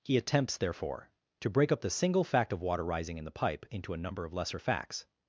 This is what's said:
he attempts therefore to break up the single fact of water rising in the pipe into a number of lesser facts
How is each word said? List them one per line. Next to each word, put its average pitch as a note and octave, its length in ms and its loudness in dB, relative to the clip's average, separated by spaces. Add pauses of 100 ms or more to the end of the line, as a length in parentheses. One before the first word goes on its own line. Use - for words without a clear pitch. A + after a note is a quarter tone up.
he C3 140 4
attempts C3+ 400 2
therefore D2+ 540 -4 (300)
to - 80 -2
break C#3+ 220 4
up D3+ 100 2
the - 80 -2
single F3+ 340 2
fact B2 300 2
of F2 100 -2
water F2 220 0
rising E2+ 340 -2
in D#2 60 -8
the D#2 60 -8
pipe E2 400 -2
into F#2 240 -6
a E2 40 -4
number F2 260 -6
of E2 100 -10
lesser F2 240 -4
facts - 480 -4 (220)